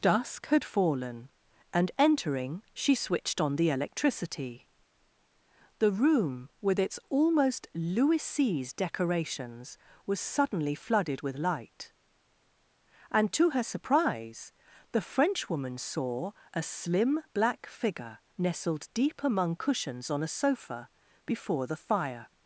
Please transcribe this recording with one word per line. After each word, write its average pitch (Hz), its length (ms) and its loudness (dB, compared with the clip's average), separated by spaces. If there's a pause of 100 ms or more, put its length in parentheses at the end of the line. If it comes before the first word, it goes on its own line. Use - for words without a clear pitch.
Dusk 214 460 0
had 302 160 4
fallen, 127 640 -2 (420)
and 180 240 2
entering, 165 680 2 (100)
she - 220 2
switched - 440 -2
on 143 180 2
the 165 140 4
electricity. 139 1000 -2 (1080)
The 208 140 4
room, 190 560 2 (140)
with 196 180 2
its - 180 -2 (120)
almost 285 640 2
Louis 226 480 2
Seize 165 500 0
decorations, 165 1040 -4 (300)
was 196 120 0
suddenly 160 560 0
flooded 165 460 0
with 135 180 -4
light; 151 540 -4 (1200)
and 214 220 2
to 339 160 4
her 254 140 0
surprise 147 920 -2 (380)
the 214 100 0
Frenchwoman 160 760 -2
saw 131 560 -4 (220)
a 165 80 -2
slim 233 640 0 (100)
black 220 320 0
figure 120 540 -6 (180)
nestled 170 560 -2
deep 269 300 0
among 190 320 2
cushions 123 560 -4
on 147 100 0
a 156 80 -2
sofa 131 600 -4 (360)
before 139 400 -2
the 151 120 -4
fire. 135 520 -2 (160)